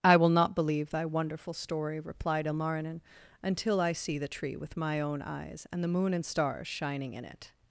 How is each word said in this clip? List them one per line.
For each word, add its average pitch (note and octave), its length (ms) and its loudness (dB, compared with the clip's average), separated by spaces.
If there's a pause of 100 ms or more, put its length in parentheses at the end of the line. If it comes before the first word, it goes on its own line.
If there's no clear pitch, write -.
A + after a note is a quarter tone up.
'I F3+ 140 10
will E3 120 8
not E3+ 260 6
believe D3+ 340 0
thy D#3+ 160 -2
wonderful D#3+ 480 -4
story,' D#3 460 -4
replied D#3 480 -4
Ilmarinen, D#3 540 -2 (420)
'until F#3+ 360 0
I E3+ 140 2
see D#3 240 -4
the C#3+ 100 -4
tree - 280 -6
with - 220 -10
my D#3 220 -2
own D3 220 -2
eyes D3+ 500 -10
and F3 120 -2
the E3+ 40 0
moon F#3 260 2
and E3+ 120 -2
stars C#3 420 -2
shining C#3 460 -6
in A#2+ 120 -12
it.' - 260 -18 (200)